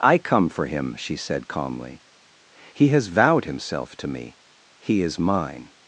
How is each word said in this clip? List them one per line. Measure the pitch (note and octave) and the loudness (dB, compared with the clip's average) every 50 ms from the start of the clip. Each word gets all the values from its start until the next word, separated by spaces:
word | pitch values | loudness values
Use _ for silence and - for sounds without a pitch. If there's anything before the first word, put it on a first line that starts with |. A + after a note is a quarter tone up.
"I | - C3 D#3 | 6 4 4
come | F3+ - - C3 A2 F2+ D#2+ | 4 2 2 4 4 4 2
for | - - D#2 | 0 -4 -4
him," | C#2 D#2+ C#2+ C2+ B1+ A1+ | -4 -4 -4 -4 -6 -8
she | A1 - - D#2+ | -10 -8 -8 -8
said | C#2+ - - D2+ C2+ B1 | -8 -6 -6 -6 -6 -6
calmly. | - - D#2+ C#2+ C2 B1 B1 A#1+ B1+ C2+ - _ _ _ _ _ _ _ _ _ _ _ - - - - | -6 -6 -6 -6 -6 -8 -10 -12 -14 -16 -20 _ _ _ _ _ _ _ _ _ _ _ -20 -20 -20 2
"He | - D3 C#3 | 2 4 4
has | C#3+ D3 A#2 | 4 2 0
vowed | F#2+ E2+ G2+ A#2 D3+ E3 C#3 - | 2 4 4 6 6 4 2 0
himself | D2+ C#2 C2+ - - E2+ C#2+ B1 - - | -2 -8 -8 -8 -6 -6 -6 -8 -8 -12
to | - - | -10 -8
me; | D2+ C2+ B1 A#1+ A#1 - _ _ _ _ _ _ _ _ _ | -8 -8 -8 -10 -14 -16 _ _ _ _ _ _ _ _ _
he | - - A2+ G2 | -2 0 2 2
is | F2+ E2 D#2+ - | 2 0 0 0
mine!" | E2 F#2 G2 F#2 D#2+ C2+ C#2 B1 B1 - _ _ _ | 0 2 2 0 0 -4 -8 -12 -18 -20 _ _ _